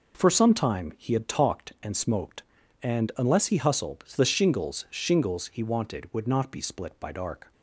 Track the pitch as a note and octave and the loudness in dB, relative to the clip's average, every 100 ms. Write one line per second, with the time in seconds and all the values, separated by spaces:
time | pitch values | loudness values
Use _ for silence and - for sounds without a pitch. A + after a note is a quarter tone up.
0 | _ - F#3 - A#3 A3 C3 F#2+ D#2+ - | _ 2 2 6 6 6 2 0 -4 -10
1 | - A#2 A2 - C3 - - - G#2+ G2 | -2 -2 -2 2 2 2 -10 -12 -8 -4
2 | - G#2+ E2 - _ _ _ _ B2 A#2 | -2 -2 -4 -14 _ _ _ _ -4 -2
3 | A2 - B2 F3+ - G#3 D3 C#3 D#2 C#2 | -2 0 2 2 2 0 0 -2 -6 -10
4 | - - B2+ - F#3+ B2 D2+ - - - | -8 2 2 4 2 2 -4 -8 -12 -8
5 | - F3 G#2 F2 - - A2 A#2 A2 C#2+ | 0 2 2 -4 -8 -8 -4 -4 -4 -10
6 | F2 A2 A2 C3 C3 - - - E2+ _ | -8 -6 0 0 -2 -8 -10 -10 -12 _
7 | D2+ D2+ F2+ - - _ | -10 -8 -8 -8 -16 _